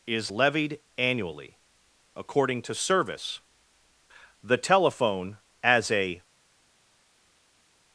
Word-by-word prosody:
is 110 Hz, -3 st, -3 dB
levied 145 Hz, +7 st, +1 dB, 0.2 s
annually 120 Hz, -12 st, -2 dB, 0.6 s
according 130 Hz, -4 st, -1 dB
to 115 Hz, -1 st, -8 dB
service. 185 Hz, +9 st, -1 dB, 1.0 s
The 125 Hz, +5 st, +2 dB
telephone 105 Hz, -, +2 dB, 0.2 s
as 120 Hz, -5 st, +5 dB
a 90 Hz, -3 st, -1 dB
120 Hz, 75 wpm, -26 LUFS, 100-140 Hz, 1.0 s, as